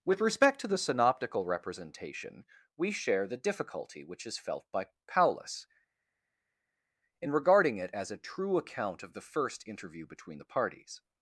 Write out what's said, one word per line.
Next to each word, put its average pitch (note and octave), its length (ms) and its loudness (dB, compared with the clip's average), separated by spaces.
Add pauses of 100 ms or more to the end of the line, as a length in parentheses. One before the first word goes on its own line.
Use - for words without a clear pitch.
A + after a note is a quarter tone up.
With F#3 160 2
respect A3+ 420 4
to A#3 60 -8
the G3 120 0
synoptical A#2+ 640 2
representation, F2 1000 -6 (300)
we F3 140 -2
share G2+ 380 0
the B2 100 -6
difficulty - 680 -6
which - 220 -14
is A2+ 140 -8
felt D2 320 -6
by G2 160 -2 (200)
Paulus, - 600 2 (1500)
in C#3 120 -4
regarding D#3 460 6
it F#2 120 -4
as G2 220 -4
a F#2+ 60 -8
true F#3+ 400 -2
account G#2 440 -2
of F2 120 -16
the G2+ 80 -10
first - 440 -6
interview E2 400 -12
between D2+ 360 -16
the C#2 60 -16
parties. - 580 -4 (180)